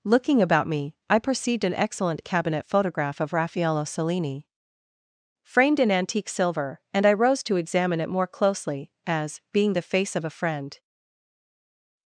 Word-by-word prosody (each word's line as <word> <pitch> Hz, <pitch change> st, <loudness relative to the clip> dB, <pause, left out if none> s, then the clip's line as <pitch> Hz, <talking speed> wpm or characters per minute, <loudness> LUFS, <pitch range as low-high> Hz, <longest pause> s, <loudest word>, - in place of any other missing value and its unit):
Looking 250 Hz, +4 st, +4 dB
about 165 Hz, -5 st, +4 dB
me, 150 Hz, -1 st, -4 dB, 0.2 s
I 215 Hz, -, +7 dB
perceived 240 Hz, -2 st, -1 dB
an 185 Hz, -2 st, +1 dB
excellent 185 Hz, -6 st, -2 dB
cabinet 165 Hz, -5 st, -1 dB
photograph 165 Hz, -8 st, -1 dB
of 155 Hz, -1 st, -3 dB
Raffaello 165 Hz, -2 st, 0 dB
Cellini, 160 Hz, -3 st, -4 dB, 1.0 s
framed 275 Hz, +3 st, +4 dB
in 235 Hz, -6 st, +4 dB
antique 190 Hz, +2 st, 0 dB
silver; 165 Hz, -8 st, -2 dB
and 195 Hz, +1 st, +2 dB
I 205 Hz, -, +8 dB
rose 250 Hz, +5 st, +3 dB
to 200 Hz, -4 st, 0 dB
examine 175 Hz, 0 st, 0 dB
it 160 Hz, -, -3 dB
more 185 Hz, 0 st, -1 dB
closely, 170 Hz, -7 st, -2 dB
as 155 Hz, -3 st, -3 dB
being 205 Hz, -1 st, +2 dB
the 175 Hz, -2 st, -1 dB
face 190 Hz, +3 st, -1 dB
of 180 Hz, -, -2 dB
a 160 Hz, -, -5 dB
friend. 145 Hz, -4 st, -5 dB
180 Hz, 155 wpm, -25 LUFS, 160-205 Hz, 1.0 s, I